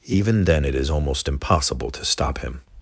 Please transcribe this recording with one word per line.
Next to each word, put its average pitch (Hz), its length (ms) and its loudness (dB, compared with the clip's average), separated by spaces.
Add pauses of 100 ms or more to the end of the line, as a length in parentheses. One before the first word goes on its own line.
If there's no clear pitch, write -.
Even 101 380 4
then 78 200 4
it 67 100 0
is 67 160 0
almost 73 380 0
impossible 69 640 0
to - 140 -12
stop - 340 -2
him. 62 220 -10 (220)